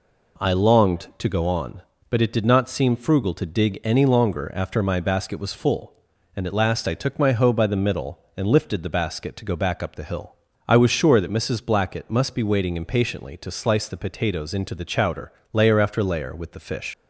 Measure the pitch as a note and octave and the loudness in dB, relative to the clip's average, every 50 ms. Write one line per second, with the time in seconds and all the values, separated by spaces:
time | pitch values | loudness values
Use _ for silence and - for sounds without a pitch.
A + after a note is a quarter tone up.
0 | _ _ _ _ _ _ _ - G2 F#2+ F#2 F#2 G2+ A2 A#2 A#2 G#2 F#2+ F2+ F2 | _ _ _ _ _ _ _ -4 -2 0 2 4 4 6 6 6 6 4 2 -2
1 | - - _ _ - G#2 E2 F2+ E2 F2 F2+ E2+ C#2 A#1 - - - _ _ _ | -6 -14 _ _ -4 -2 -2 0 0 0 -2 -2 -4 -8 -12 -16 -20 _ _ _
2 | _ _ - A2+ A2+ A2 - A#2 G2 A2+ B2 C3 B2+ - - - C#3 B2+ A#2+ - | _ _ 0 0 0 0 0 0 2 4 4 4 2 -2 -2 0 2 2 2 0
3 | - - D#3 C#3+ F#2+ F#2+ E2+ - F#2+ D#2+ E2 A2 G#2+ G#2+ F#2+ - - A2 A2+ C3 | 2 2 2 2 2 0 -4 -4 -6 -4 0 2 2 2 0 -4 -2 2 4 4
4 | C#3 C3+ B2 A#2+ A#2+ G#2+ E2+ D2 C#2 - - F#2+ F#2+ - - A2+ G2 G2 F#2 F2+ | 4 6 4 4 4 2 0 -4 -6 -6 -4 -4 -4 -2 -2 0 0 2 0 0
5 | E2+ G2 F#2+ F#2+ - - - D2+ G2 F#2 - - - D3 G#2+ - - - _ _ | 0 0 -2 -2 -2 -6 -8 -8 -8 -10 -10 -2 -2 -2 -2 -2 -6 -14 _ _
6 | _ _ _ _ _ _ _ G2+ F#2 F2+ G2 G#2 A2 A2 A2+ - - F#2 E2+ - | _ _ _ _ _ _ _ -6 -6 -2 0 0 2 2 0 -2 -2 -4 -6 -2
7 | - C#3 - - D3 C3+ B2 G#2+ C3 B2 A#2 A2+ A2 G2+ G2+ G2 G2 G2+ F#2+ E2+ | -4 -6 -2 0 0 2 2 4 2 2 4 2 0 2 2 0 0 0 -2 -2
8 | C2 C#2+ E2+ _ _ _ _ - F#2+ G2+ B2+ D#3 - - G#2+ F2+ D#2+ E2+ D#2+ F2+ | -6 -8 -12 _ _ _ _ -4 0 2 2 2 2 0 -6 -4 -4 -2 -2 -2
9 | E2 D#2 - - - D#2+ - - - F#2+ F2+ D#2+ G2 F2+ F2 - E2+ D2+ - - | -2 -2 -6 -8 -10 -10 -10 -8 -6 -6 -2 0 0 -2 -2 -4 -8 -10 -8 -12
10 | E2 - F2+ D#2 - - _ _ _ _ _ _ _ - A2+ A#2+ B2 A#2 - - | -8 -8 -8 -8 -8 -12 _ _ _ _ _ _ _ 4 6 6 6 4 2 2
11 | - D#3+ C3 G#2+ F2 E2+ G2 A2 - - B2 A2 - - A2 G2+ F#2+ F2+ - E2 | 4 6 6 4 4 0 -2 -4 -2 -2 -4 -4 -2 0 0 0 0 -2 -6 -12
12 | - _ G#2+ A#2 A#2+ - - B2+ A2+ G#2 G#2 G2+ F#2 F2+ E2+ E2+ E2 - - A#2+ | -8 _ -2 -2 -2 -2 -4 -4 -2 0 0 0 0 -2 -4 -4 -6 -2 0 0
13 | A#2+ - - - - C#2 D2+ - - F#2+ - - - A2+ G#2+ G#2+ - - - - | 0 0 -4 -12 -12 -14 -16 -12 -12 -12 -12 -4 0 0 0 0 -2 -6 -10 -8
14 | - F#2+ - - A2+ G#2+ F2 D#2+ D2+ D#2+ G2+ G2 F#2+ - F#2 E2 F2 - - C3 | -8 -10 -6 -4 -4 -2 -2 -4 -6 -4 -4 -4 -4 -4 -8 -10 -8 -6 -2 0
15 | G#2+ F2+ D#2 - - - _ _ _ _ - A2 A2 A2 G#2+ G#2+ G#2 G2+ - A#2 | 0 0 -2 -6 -10 -14 _ _ _ _ 2 4 4 6 6 4 2 2 0 -2
16 | G2+ F#2+ E2+ D#2+ C2+ B1+ D#2+ E2 E2+ - - - - - - - - - - _ | 0 0 -2 -2 -4 -6 -8 -10 -12 -12 -12 -18 -10 -8 -8 -8 -8 -10 -12 _
17 | _ | _